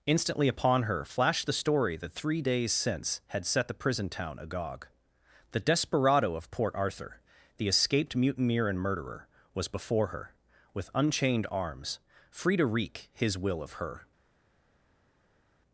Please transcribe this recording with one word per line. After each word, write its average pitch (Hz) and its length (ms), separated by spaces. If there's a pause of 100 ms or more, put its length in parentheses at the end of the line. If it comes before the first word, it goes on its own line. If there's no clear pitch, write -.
Instantly 147 400
upon 127 360
her 90 220
flashed - 400
the - 80
story 131 440
that 80 160
three 156 280
days 123 320
since - 540
had 95 180
set - 240
the 101 60
prison 113 340
town 80 320
agog. 80 480 (640)
The 113 80
desperado 135 760
of 82 140
Port 107 240
Arthur, - 460 (380)
the 107 100
escaped 143 480
mutineer 123 520
and 95 120
murderer, 85 480 (260)
was 92 140
before 107 400
her, - 260 (400)
with 98 200
unchained 131 580
arms, 78 480 (300)
free 185 260
to 170 100
wreak 110 460
his 101 260
will 90 240
of 71 120
her. - 320 (1700)